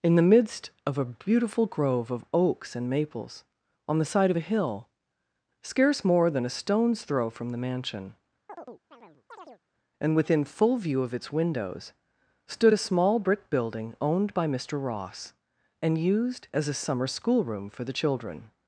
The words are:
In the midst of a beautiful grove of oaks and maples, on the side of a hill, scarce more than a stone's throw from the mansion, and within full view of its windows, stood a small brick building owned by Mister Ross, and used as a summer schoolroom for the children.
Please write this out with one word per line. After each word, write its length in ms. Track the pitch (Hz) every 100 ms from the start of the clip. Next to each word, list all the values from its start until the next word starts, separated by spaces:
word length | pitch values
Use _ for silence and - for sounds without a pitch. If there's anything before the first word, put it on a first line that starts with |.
In 120 | 170
the 80 | 170
midst 480 | 170 226 220 - - _
of 140 | - 139
a 80 |
beautiful 600 | 123 117 - 233 226 - 226
grove 420 | - 143 123 117
of 160 | 123 -
oaks 420 | 170 180 - -
and 140 | 120 123
maples, 540 | 135 151 117 117 - _ _ _ _ -
on 120 | 156
the 100 | 151
side 220 | 202 190
of 80 | 170
a 120 | 160
hill, 380 | 220 147 101 - _ _ _ _ _ _ _
scarce 440 | - - 277 285
more 260 | 190 175 170
than 140 | 139
a 100 | 123
stone's 480 | - - 208 233 220
throw 260 | - 139 113
from 200 | - 120
the 80 | 120
mansion, 580 | 127 127 123 107 95 - _ _ - 415 330 190 _ 269 208 139 _ - 330 220 _ _ _ _
and 160 | 151
within 300 | 160 156 156
full 320 | 143 - 220 254
view 240 | 175 131
of 140 | 127
its 180 | 120 -
windows, 600 | 147 170 135 98 - - _ _ _ _ _ _
stood 280 | - 226
a 140 | 214 -
small 340 | 180 185 233
brick 280 | 190 208 _
building 480 | 135 113 110 110 -
owned 320 | 147 175 202
by 140 | 180 160
Mister 280 | 127 - 147
Ross, 580 | 135 107 92 - - _ _ _ _ _
and 220 | 165 160
used 460 | 170 208 247 254 -
as 160 | 147 147
a 60 |
summer 320 | 139 - 127 127
schoolroom 640 | - - 247 131 104 101
for 140 | -
the 100 | 120
children. 560 | 127 151 131 107 78 110 _